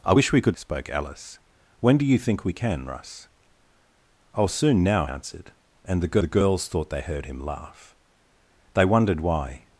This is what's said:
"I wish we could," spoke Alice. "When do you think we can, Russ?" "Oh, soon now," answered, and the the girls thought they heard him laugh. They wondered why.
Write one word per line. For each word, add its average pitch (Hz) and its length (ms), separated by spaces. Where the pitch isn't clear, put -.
"I 95 100
wish 131 220
we 135 80
could," 95 160
spoke - 340
Alice. - 520
"When 127 160
do 143 80
you 135 140
think 104 260
we 90 80
can, 82 340
Russ?" - 400
"Oh, 107 120
soon 120 380
now," 95 220
answered, 71 460
and 90 180
the 90 200
the 90 180
girls 98 280
thought 80 220
they 71 120
heard 73 260
him 65 180
laugh. 71 500
They 95 120
wondered 101 360
why. 76 460